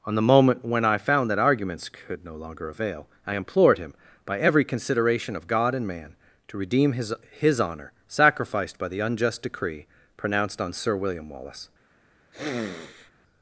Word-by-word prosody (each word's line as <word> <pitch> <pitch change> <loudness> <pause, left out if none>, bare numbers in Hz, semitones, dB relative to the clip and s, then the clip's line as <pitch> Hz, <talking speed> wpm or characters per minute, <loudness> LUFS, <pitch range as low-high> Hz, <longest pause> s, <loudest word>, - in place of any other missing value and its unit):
On 105 - -4
the 110 - +1
moment 130 0 +6
when 115 0 0
I 110 -1 +4
found 135 +1 +1
that 105 - 0
arguments 105 - +1
could - - -12
no 80 -2 -14
longer 80 0 -11
avail, 85 -2 -7 0.2
I 100 - -3
implored 100 -2 +4
him, - - -12 0.3
by 100 - -4
every 160 -3 +5
consideration 120 -2 -1
of - - -10
God 120 +2 +1
and 125 -3 -4
man, 85 -5 -10 0.3
to - - -12
redeem 130 +9 +2
his 120 -2 -5 0.3
his 150 -5 +3
honor, 80 -9 -4 0.2
sacrificed - - +2
by 90 - -5
the 95 +2 -8
unjust 115 +1 -1
decree 75 -2 -7 0.3
pronounced 105 -1 -2
on 90 - -4
Sir 100 - -2
William 90 -5 -6
Wallace. 70 -3 -14
105 Hz, 165 wpm, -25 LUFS, 90-120 Hz, 0.3 s, moment